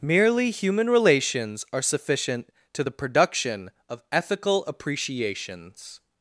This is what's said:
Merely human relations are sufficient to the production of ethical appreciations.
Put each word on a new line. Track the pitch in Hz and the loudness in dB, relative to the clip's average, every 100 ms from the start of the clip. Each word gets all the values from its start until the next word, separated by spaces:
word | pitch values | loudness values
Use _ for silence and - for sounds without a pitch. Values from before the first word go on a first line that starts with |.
Merely | 143 175 220 240 247 | 2 4 4 4 0
human | 208 190 202 233 | 0 0 0 4
relations | 240 214 139 - 127 110 107 - | 6 6 6 2 -4 -4 -8 -6
are | 131 | -4
sufficient | - 143 - 139 - 120 - _ _ | -2 -2 -2 -2 -2 -6 -8 _ _
to | - | -6
the | 139 | -6
production | - 131 135 180 - 127 104 92 _ _ | -4 0 4 4 2 -4 -6 -10 _ _
of | 120 _ | -14 _
ethical | 156 - 196 202 196 - | -4 -2 -4 0 0 -2
appreciations. | - - 143 - 127 107 98 - 90 85 - - - _ _ | -8 -8 -6 -6 -4 -4 -4 -10 -14 -16 -18 -20 -20 _ _